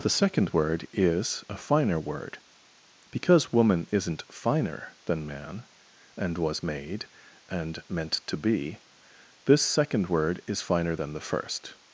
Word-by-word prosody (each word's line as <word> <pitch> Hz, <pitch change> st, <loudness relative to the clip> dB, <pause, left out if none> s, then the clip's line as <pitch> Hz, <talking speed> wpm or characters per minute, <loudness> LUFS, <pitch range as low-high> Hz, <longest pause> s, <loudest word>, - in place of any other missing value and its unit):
The -, -, +1 dB
second 195 Hz, -1 st, +3 dB
word 80 Hz, 0 st, +1 dB
is 90 Hz, 0 st, +2 dB
a 105 Hz, -, -8 dB
finer 145 Hz, -, +2 dB
word. 75 Hz, -, -8 dB, 0.7 s
Because 175 Hz, -8 st, +5 dB
woman 110 Hz, -8 st, +5 dB
isn't 90 Hz, -6 st, -1 dB
finer -, -, -2 dB
than 80 Hz, -3 st, -2 dB
man, 75 Hz, 0 st, -10 dB, 0.5 s
and 85 Hz, -1 st, -3 dB
was 80 Hz, -2 st, -1 dB
made, 75 Hz, -1 st, -5 dB, 0.4 s
and 80 Hz, -3 st, -5 dB
meant 80 Hz, -2 st, -4 dB
to -, -, -3 dB
be, -, -, -1 dB, 0.7 s
this 140 Hz, +2 st, +8 dB
second 145 Hz, -, +2 dB
word 85 Hz, 0 st, +1 dB
is 105 Hz, -, -2 dB
finer 85 Hz, -2 st, 0 dB
than 75 Hz, -2 st, -5 dB
the 75 Hz, -, -7 dB
first. -, -, -5 dB
85 Hz, 140 wpm, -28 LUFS, 80-105 Hz, 0.7 s, this